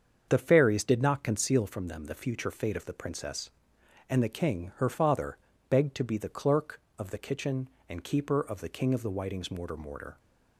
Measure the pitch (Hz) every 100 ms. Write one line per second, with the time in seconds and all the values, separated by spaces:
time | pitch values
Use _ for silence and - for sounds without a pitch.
0 | _ _ _ 131 - 165 123 104 - 120
1 | 143 139 - 107 - 131 101 107 90 82
2 | 76 78 131 110 101 - 110 90 - -
3 | 87 80 71 71 - _ _ _ _ -
4 | - 131 113 - 165 92 87 - 127 -
5 | 156 139 71 - _ _ _ 131 143 -
6 | 120 107 92 - 143 147 - - _ -
7 | 95 104 - 135 143 131 131 _ _ 85
8 | - 143 143 143 - 101 - - 131 127
9 | 110 95 95 95 87 92 85 76 73 71
10 | - - _ _ _